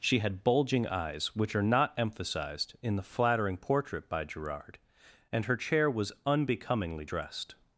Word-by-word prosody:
She 130 Hz, -, +4 dB
had 100 Hz, -3 st, -3 dB
bulging 130 Hz, -1 st, +4 dB
eyes 80 Hz, -6 st, -3 dB
which 110 Hz, 0 st, -1 dB
are 105 Hz, -, +3 dB
not 120 Hz, +4 st, +5 dB
emphasized 110 Hz, -2 st, -3 dB
in 110 Hz, -4 st, -1 dB
the 100 Hz, -, -4 dB
flattering 110 Hz, -2 st, +2 dB
portrait 140 Hz, +10 st, -1 dB
by -, -, -2 dB
Gerard 75 Hz, -2 st, -8 dB, 0.5 s
and 115 Hz, -1 st, 0 dB
her 125 Hz, -, +3 dB
chair 150 Hz, +5 st, +3 dB
was 105 Hz, -6 st, -1 dB
unbecomingly 125 Hz, -, 0 dB
dressed. 75 Hz, -, -6 dB
110 Hz, 155 wpm, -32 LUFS, 95-125 Hz, 0.5 s, not